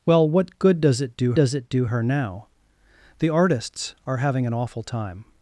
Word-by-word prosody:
Well, 165 Hz, -2 st, +6 dB
what 185 Hz, +4 st, +1 dB
good 190 Hz, -4 st, +4 dB
does 140 Hz, -7 st, +4 dB
it 135 Hz, -4 st, -5 dB
do 125 Hz, -1 st, 0 dB
does 145 Hz, -4 st, +4 dB
it 135 Hz, -4 st, -5 dB
do 130 Hz, -1 st, 0 dB
her 120 Hz, 0 st, -2 dB
now? 115 Hz, -6 st, -2 dB, 0.8 s
The 160 Hz, +1 st, +2 dB
artists 160 Hz, -, 0 dB
are 130 Hz, 0 st, -3 dB
having 130 Hz, -1 st, 0 dB
an 115 Hz, -, -3 dB
awful 115 Hz, -1 st, -5 dB
time. 110 Hz, -4 st, -8 dB
130 Hz, 200 wpm, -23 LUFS, 115-155 Hz, 0.8 s, Well